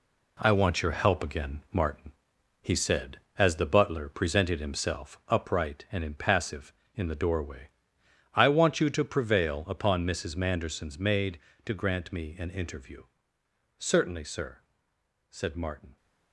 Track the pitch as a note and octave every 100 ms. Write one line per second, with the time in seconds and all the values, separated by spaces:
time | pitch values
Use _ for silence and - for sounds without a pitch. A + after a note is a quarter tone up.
0 | _ _ _ - A2 G2 F#2+ E2+ E2+ D#2
1 | G#2 F2 D2+ E2 C#2+ C#2+ _ - D2+ C#2+
2 | D2 _ _ _ _ _ - F2 - D#2+
3 | C2+ C2+ _ - F#2+ E2 D#2 G2+ G2+ D#2+
4 | C#2+ - F2+ G2+ F2+ E2 D2 C#2 - D2+
5 | - - - A2 - F#2 D#2 C#2+ - F#2+
6 | D#2 D2+ - F#2 - D2 - _ _ -
7 | F2 D2+ F2 E2 C#2+ C2 D2 _ _ _
8 | _ _ _ - C3 D3 D#3+ - D3+ -
9 | C3+ C#3+ A2 G#2 E2 D2 E2+ F#2+ G#2+ F2+
10 | F2 E2+ F2 D#2+ F#2 F2 E2 - D#2 C#2+
11 | G2+ G2+ G2 - _ _ - G2 G2 F#2
12 | E2+ F2 D#2 F2 F2 F#2 E2+ D2+ D2+ C#2
13 | - _ _ _ _ _ _ _ - F3+
14 | G2+ E2+ D2 - C2+ - _ _ _ _
15 | _ _ _ - F2+ D#2+ D#2+ D2 - _
16 | _ _ _